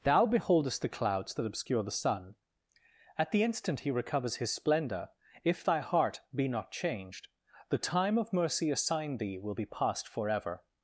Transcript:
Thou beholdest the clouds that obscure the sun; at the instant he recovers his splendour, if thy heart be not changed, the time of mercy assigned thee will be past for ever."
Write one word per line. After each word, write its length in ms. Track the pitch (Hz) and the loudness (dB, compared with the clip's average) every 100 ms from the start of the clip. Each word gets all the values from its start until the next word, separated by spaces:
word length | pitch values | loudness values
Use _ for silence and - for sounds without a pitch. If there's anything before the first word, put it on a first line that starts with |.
Thou 220 | 139 156 | 6 4
beholdest 560 | 220 220 - 170 139 - | 6 2 6 4 4 -2
the 80 | 120 | -4
clouds 460 | - 110 95 98 | 0 0 0 -2
that 100 | - | -4
obscure 380 | 113 - - 123 | -4 -4 0 0
the 80 | 101 | 0
sun; 440 | - 135 101 92 - _ _ _ _ _ _ - - | -2 0 -2 -6 -20 _ _ _ _ _ _ -12 -4
at 140 | 160 | 0
the 120 | 202 | 2
instant 380 | 233 220 - 143 | 2 0 -4 -2
he 100 | 143 | 0
recovers 460 | 123 - 143 123 - | -2 0 -2 -2 -2
his 140 | 120 | -4
splendour, 600 | - 151 156 143 92 95 _ _ - | -2 2 2 0 -6 -8 _ _ -2
if 200 | 170 185 | -2 0
thy 160 | - 160 | 0 0
heart 420 | 127 170 120 - _ | 2 2 2 -2 _
be 140 | 127 135 | -2 -2
not 240 | 117 98 | -2 -6
changed, 560 | - 175 110 95 - - _ _ - - | -6 -4 -4 -8 -14 -18 _ _ -20 -4
the 80 | 135 | -2
time 400 | - 180 190 220 | 0 0 2 0
of 160 | 214 | 0
mercy 380 | 180 165 - 156 | 0 0 0 0
assigned 480 | 135 - 160 151 123 | 0 0 -2 -2 -4
thee 200 | 104 95 | -4 -4
will 160 | 104 | -4
be 120 | 104 107 | -4 -4
past 420 | - 127 - - | 0 0 0 -6
for 220 | - 104 | -4 0
ever." 340 | 104 - 90 _ _ | 0 -2 -8 _ _